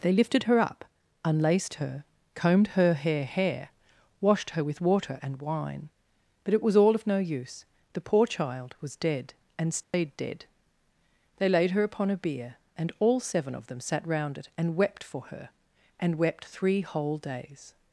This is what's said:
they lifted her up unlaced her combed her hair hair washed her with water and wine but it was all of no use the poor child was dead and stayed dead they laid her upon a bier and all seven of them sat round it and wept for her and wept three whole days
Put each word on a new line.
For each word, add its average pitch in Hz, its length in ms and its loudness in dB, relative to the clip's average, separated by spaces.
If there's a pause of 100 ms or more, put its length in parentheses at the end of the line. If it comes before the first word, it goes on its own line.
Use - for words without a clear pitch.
they 175 100 2
lifted 233 320 4
her 233 160 4
up - 260 -2 (380)
unlaced 156 520 2
her 139 280 -6 (300)
combed 190 360 4
her 175 240 4
hair 151 300 -2
hair 139 460 -4 (500)
washed 196 320 2
her 165 120 -2
with 147 180 -4
water 175 400 0
and 135 200 -8
wine 147 480 -6 (540)
but 196 100 2
it 220 100 2
was 214 120 2
all 208 200 8
of 214 100 -6
no 196 140 0
use 151 460 -6 (280)
the 175 80 -4
poor 214 240 4
child 127 560 -6
was 143 140 -10
dead 143 400 -2 (240)
and 160 120 0
stayed 165 460 -4
dead - 280 -10 (920)
they 190 120 0
laid 180 220 4
her 208 120 2
upon 208 260 -2
a 196 80 -2
bier 127 380 -6 (200)
and 165 220 -4
all 247 220 2
seven 143 340 -4
of 120 140 -10
them 123 120 -10
sat 151 280 -4
round 147 320 -2
it - 200 -14
and 165 200 -2
wept - 260 0
for 131 200 -10 (100)
her - 180 -14 (480)
and 170 160 0
wept 160 300 0
three 190 360 0
whole 151 380 -4
days 139 560 -12 (180)